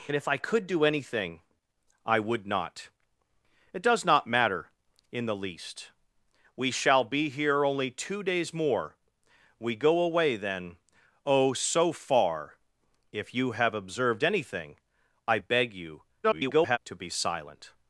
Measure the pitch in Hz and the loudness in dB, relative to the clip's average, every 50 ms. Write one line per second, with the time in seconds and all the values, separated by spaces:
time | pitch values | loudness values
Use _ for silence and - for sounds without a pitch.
0 | - - 143 143 - 151 139 135 - - 214 233 190 175 185 160 151 151 151 147 | -6 -2 -4 -2 0 0 -2 -2 0 0 0 -2 0 0 2 4 4 4 4 0
1 | 127 - - 110 98 85 82 82 _ _ _ _ _ _ _ _ _ _ _ _ | -4 -4 -4 -4 -4 -4 -8 -12 _ _ _ _ _ _ _ _ _ _ _ _
2 | _ 113 113 110 107 107 120 113 95 101 104 95 85 80 _ - - - _ _ | _ 2 2 2 2 0 -2 -2 -2 -2 -2 -2 -2 -4 _ -16 -18 -18 _ _
3 | _ _ _ _ _ _ _ _ _ _ _ _ _ _ - 190 - 240 240 190 | _ _ _ _ _ _ _ _ _ _ _ _ _ _ -12 -2 2 2 2 2
4 | 175 175 156 143 - 113 117 123 120 107 95 82 - _ _ _ _ _ _ _ | 4 4 4 4 4 2 2 2 4 2 2 -2 -6 _ _ _ _ _ _ _
5 | _ _ - 123 117 113 104 98 98 95 85 71 - - - - - - _ _ | _ _ -8 -6 -4 -4 -4 -4 -6 -8 -8 -10 -14 -14 -14 -16 -18 -20 _ _
6 | _ _ _ _ _ _ _ _ _ _ _ - 127 131 123 - - 151 135 131 | _ _ _ _ _ _ _ _ _ _ _ -4 -4 -2 -2 2 4 6 6 6
7 | 123 107 139 143 156 151 123 143 151 147 143 143 143 139 139 139 131 127 - - | 4 2 -2 -2 -2 -2 -4 -2 0 0 2 2 2 2 0 0 -4 -4 -6 -10
8 | - - 196 208 196 185 180 175 165 - - 165 160 147 117 95 78 76 - _ | -8 -6 -6 -4 -4 -2 -2 -2 -4 -4 -4 -2 0 2 2 0 -2 -6 -12 _
9 | _ _ _ _ _ _ _ _ _ _ _ _ 113 120 117 107 143 151 165 175 | _ _ _ _ _ _ _ _ _ _ _ _ -6 -4 -4 2 2 4 4 4
10 | 175 170 160 170 165 147 120 101 101 101 95 92 90 87 85 _ _ _ _ _ | 2 2 2 2 2 2 0 0 -2 -4 -4 -6 -8 -12 -14 _ _ _ _ _
11 | _ _ _ _ _ 143 139 135 135 135 123 - - - - 170 170 175 147 - | _ _ _ _ _ 2 4 4 4 2 2 0 -4 0 2 2 2 2 0 -4
12 | - - 139 120 101 85 80 76 76 - - _ _ _ _ _ _ _ _ _ | -4 2 2 4 4 2 0 -4 -8 -12 -18 _ _ _ _ _ _ _ _ _
13 | _ _ - 104 98 - - 120 131 127 107 110 120 113 104 107 95 92 90 120 | _ _ -10 -10 -10 -6 -4 -2 -2 -2 0 0 0 0 0 -2 -8 -8 -4 -2
14 | 127 123 113 104 139 170 214 190 123 - - 90 78 73 76 _ _ _ _ _ | 0 0 0 2 0 0 0 -2 -6 -6 -10 -10 -10 -10 -18 _ _ _ _ _
15 | _ _ _ _ _ - 113 110 - _ 120 123 127 120 101 92 85 80 78 76 | _ _ _ _ _ -2 -2 -2 0 _ 0 0 0 -2 -4 -12 -14 -14 -14 -16
16 | _ _ _ _ - 220 214 156 131 131 131 151 165 - 123 117 _ - 98 87 | _ _ _ _ -2 -2 0 0 -4 0 2 2 2 2 0 -2 _ -12 -14 -12
17 | 95 87 - - - 98 85 82 76 76 73 _ - - _ _ _ | -12 -10 -8 -4 -4 -4 -4 -6 -10 -14 -20 _ -20 -20 _ _ _